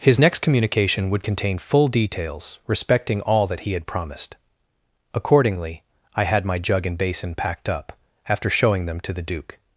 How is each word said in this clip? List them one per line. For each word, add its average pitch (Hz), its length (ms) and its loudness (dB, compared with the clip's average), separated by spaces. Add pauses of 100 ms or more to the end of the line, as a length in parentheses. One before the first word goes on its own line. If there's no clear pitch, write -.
His 127 180 6
next 156 220 4
communication 107 680 2
would 98 160 -2
contain 98 340 -2
full 143 300 2
details 95 800 -4
respecting 113 540 0
all 107 260 2
that 92 140 -4
he 101 100 -4
had 87 160 -4
promised. 80 480 -8 (760)
Accordingly, 98 720 0 (340)
I 104 80 2
had 95 220 0
my 92 140 -2
jug 92 260 -2
and 87 100 -4
basin 90 380 -4
packed - 340 -6
up, 82 240 -6 (360)
after 104 200 -2
showing 101 380 2
them 85 140 -6
to - 140 -8
the 87 100 -6
Duke. 82 340 -8 (200)